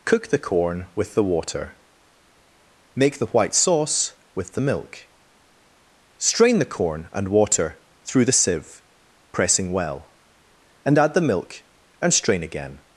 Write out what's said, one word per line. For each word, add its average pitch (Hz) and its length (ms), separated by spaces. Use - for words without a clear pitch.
Cook 226 240
the - 120
corn 87 560
with 101 200
the 110 80
water; 80 540
make 139 240
the 117 80
white 104 260
sauce - 640
with - 180
the 117 80
milk; 123 500
strain 233 400
the 147 80
corn 82 460
and 98 160
water 98 520
through 127 200
the 123 80
sieve, - 500
pressing 92 400
well, 82 420
and 147 120
add 151 160
the 185 60
milk 117 440
and 170 140
strain 92 280
again. 73 380